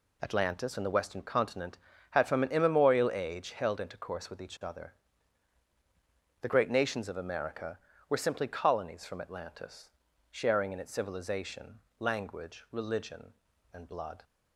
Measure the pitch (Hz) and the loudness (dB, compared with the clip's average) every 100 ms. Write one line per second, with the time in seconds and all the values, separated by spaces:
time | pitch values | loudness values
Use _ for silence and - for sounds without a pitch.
0 | _ _ - 104 95 90 123 - 98 98 | _ _ -2 2 2 0 -4 -2 2 2
1 | - 95 - 123 110 95 87 - - - | 0 -10 0 2 2 -2 -8 -10 -20 -20
2 | _ 135 127 135 131 156 165 156 139 127 | _ 4 4 2 2 4 4 8 8 8
3 | 120 101 85 87 - - 120 104 95 - | 4 2 -4 -6 -10 -2 -2 0 -6 -10
4 | - 87 - 92 92 - 90 85 82 _ | -8 -8 -8 -12 -12 -10 -10 -10 -14 _
5 | _ _ _ _ _ _ _ _ _ _ | _ _ _ _ _ _ _ _ _ _
6 | _ _ _ _ 120 131 95 127 139 123 | _ _ _ _ 4 4 6 4 4 0
7 | 101 92 90 87 76 - 82 87 _ _ | -4 -4 -4 -4 -4 -6 -10 -10 _ _
8 | _ 143 165 139 135 - 156 117 87 87 | _ 0 0 -2 -4 2 4 4 0 -10
9 | - 90 - 90 85 - - - - _ | -10 -10 -8 -10 -10 -12 -14 -14 -20 _
10 | _ _ _ - 120 104 98 92 87 - | _ _ _ -2 2 4 2 -4 -4 -4
11 | 101 92 90 98 92 - - 104 _ _ | -4 -6 -4 -4 -4 -10 -14 -20 _ _
12 | 113 110 95 78 82 - - 117 110 110 | -2 -2 -4 -10 -12 -14 -8 -6 -2 -2
13 | - - - _ _ _ _ 90 85 87 | -4 -14 -16 _ _ _ _ -16 -12 -8
14 | 80 80 _ _ _ | -8 -10 _ _ _